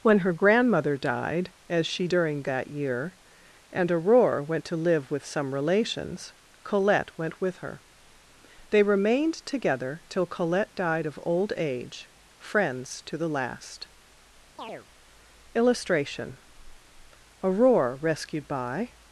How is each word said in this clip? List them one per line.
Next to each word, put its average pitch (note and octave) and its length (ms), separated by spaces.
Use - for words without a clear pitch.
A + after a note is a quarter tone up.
When G#3 180
her F3+ 140
grandmother G3 640
died, C3+ 540
as E3+ 160
she - 220
during D#3 360
that C3 240
year, C#3+ 500
and F3+ 180
Aurore E3+ 520
went D#3 220
to F3 120
live D#3+ 340
with C#3+ 140
some C#3 300
relations, F3 800
Colette G3 540
went D#3+ 240
with F#3 160
her. - 240
They G#3 140
remained A3 520
together C#3+ 600
till F3+ 180
Colette F3+ 480
died E3 320
of D3 160
old F3+ 340
age, C3+ 540
friends C3 640
to - 140
the E3 120
last. C3 580
Illustration: F3+ 840
AURORE F#3+ 540
RESCUED D#3 520
BY C#3 440